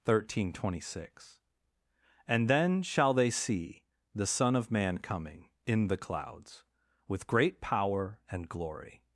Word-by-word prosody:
Thirteen 110 -3 +1
twenty 85 -1 -6
six. - - -22 0.9
And 115 0 +3
then 175 +7 +5
shall 140 -7 +4
they 125 -2 +5
see 100 -7 -2 0.3
the 100 -1 -1
Son 125 +5 +3
of 120 -3 0
man 95 -5 +1
coming 80 -2 -9 0.2
in 110 -4 +2
the 95 - +1
clouds, - - -9 0.4
with - - -5
great - - +3
power 100 +1 -1
and 90 -3 -7
glory. 80 -7 -9
105 Hz, 140 wpm, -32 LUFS, 90-120 Hz, 0.9 s, then